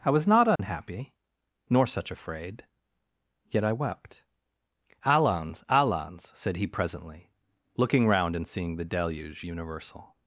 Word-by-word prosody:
I - - +2
was 150 +3 +4
not 225 +3 +7
unhappy, 100 - -2 0.6
nor 130 +2 +6
such - - -5
afraid, 85 +6 -10 0.9
yet 110 - +1
I 110 0 +2
wept. 115 - -6 0.8
"Allons, 80 -2 +3
allons!" - - +1
said - - -4
he - - -2
presently, 80 +4 -6 0.4
looking 125 -1 +4
round 90 -4 +3
and 85 - -5
seeing 85 -3 -4
the 85 0 -6
deluge 80 -4 -5
universal. 85 -2 -11
90 Hz, 130 wpm, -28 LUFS, 80-115 Hz, 0.9 s, not